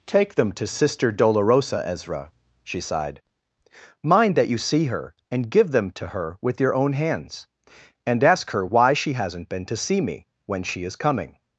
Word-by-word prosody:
"Take 200 0 +2
them 105 - +2
to 110 - -5
Sister 125 +3 +1
Dolorosa, 110 +6 +3
Ezra," 80 -4 -7 0.3
she - - -6
sighed - - -5 0.8
"Mind 185 +5 +5
that - - +4
you 120 - -1
see 150 +8 +1
her, 125 - -6 0.2
and 125 -2 -3
give 215 -7 +5
them 100 -8 +1
to - - -10
her 80 +3 -7
with 125 +2 -2
your 130 -1 +3
own 140 +2 +1
hands. 155 +2 -4 0.6
And 120 -1 0
ask 185 - +5
her 95 - -2
why 120 +7 +5
she 150 +1 -1
hasn't 90 -9 -6
been 90 -1 -7
to 115 - -5
see 195 - 0
me, - - -5 0.2
when 95 -3 -5
she 90 0 -5
is 90 - -8
coming." 150 -5 -2
125 Hz, 185 wpm, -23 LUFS, 100-150 Hz, 0.8 s, Mind